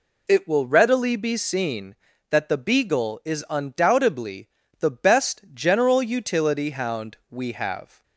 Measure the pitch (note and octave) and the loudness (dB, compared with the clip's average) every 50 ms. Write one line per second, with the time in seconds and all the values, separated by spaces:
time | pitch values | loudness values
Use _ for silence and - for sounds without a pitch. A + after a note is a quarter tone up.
0 | _ _ _ _ _ - G3 F#3+ - - D#3 C#3+ C3+ B2 C3+ E3 A3 A3+ B3+ C4 | _ _ _ _ _ 2 2 2 2 0 0 0 0 4 6 6 6 6 4 2
1 | B3 B3 A#3+ G#3+ G3 A#3 A#3 A3 - - - F#3 F#3+ D#3 B2 G#2 G2 F#2+ G2 _ | 2 -2 -4 -2 -4 -4 -4 -4 -4 -4 -2 -2 -2 -2 -4 -6 -10 -14 -20 _
2 | _ _ _ _ _ _ - D3+ D3+ - D3+ C3+ B2 - B3 C4+ C4 F#3+ D#3 B2+ | _ _ _ _ _ _ 0 0 2 0 -4 -2 0 0 0 0 2 0 -2 -2
3 | A#2 A2 G#2+ - _ D#3+ D#3+ D3 - - D#3 D3 C#3+ C#3 - - E3+ F3+ A#3+ C4+ | -2 -4 -6 -8 _ -6 -6 -6 -6 -6 -6 -6 -6 -6 -2 2 2 4 4 4
4 | C#4 A3+ D3+ B2 A#2 G#2 F#2+ F#2+ - _ _ _ _ _ _ _ - D#3 B2+ _ | 2 0 -2 -2 -8 -8 -10 -12 -16 _ _ _ _ _ _ _ -2 -2 -2 _
5 | - F#3 A3 C4+ - - - - - F3+ C#3+ A#2+ B2+ E3+ F#3+ A3+ B3 B3+ B3+ C4 | 4 4 4 4 2 -2 -8 -10 -14 -20 -16 -2 0 0 2 2 2 2 2 2
6 | C4 A3 A#3+ B3+ G#3 - F#3+ E3 D#3 D3+ D3 C#3+ D3 D3+ C#3 C3+ B2+ A#2 A#2 A2 | 0 -2 -6 -6 -6 -2 -2 0 0 0 -2 -2 -4 -6 -6 -6 -6 -6 -6 -6
7 | A2 A2 - _ _ _ B2 B2 B2+ B2 A2 - A#2 G2 F#2 G2+ G#2 _ _ _ | -8 -12 -16 _ _ _ -10 -8 -6 -6 -6 -6 -6 -6 -6 -8 -12 _ _ _
8 | _ _ _ | _ _ _